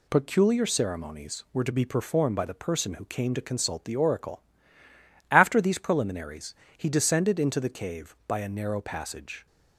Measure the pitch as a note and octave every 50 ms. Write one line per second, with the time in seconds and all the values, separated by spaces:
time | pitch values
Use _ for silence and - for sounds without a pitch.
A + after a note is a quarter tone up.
0 | _ _ - D3 C#3 - - F#3+ G3 G#3+ A#3 A#3+ A#3 - - - A#2+ F#2+ F2 E2
1 | E2 D#2+ D#2 D2+ D2 D2 - - - _ - C3 B2 C3 B2+ C3 B2 - - B2
2 | - - - D#3+ D#3 B2+ G#2 G2 F#2 F2+ F#2+ _ - - E3+ D3 - G2+ F#2 -
3 | G2 _ - - A#2+ B2 B2 B2+ - - B2+ A#2+ - - - - _ - A2+ B2+
4 | D#3 E3 B2 - - - E2+ - _ _ _ _ _ _ _ - - - - -
5 | - _ _ - _ _ C#3 D#3+ F#3 - - A#3 F3 F#3+ F#3 - - - F3+ D3+
6 | A2+ G2 F2+ F2 D#2 D2 D2 D#2+ - - - _ - - _ _ - D#3 C#3 D3+
7 | - - E3 D#3+ F#3 G#3+ G3+ E3+ D3 C#3 - C#3+ B2+ B2 - - A2 F#2 E2+ E2
8 | D2+ - - _ _ - A2+ G#2+ G#2 G2 G2+ G#2 G#2 G#2 G#2 G#2 - - - D#2+
9 | D2+ - - D2+ C#2+ - - - - _ _ _ _ _ _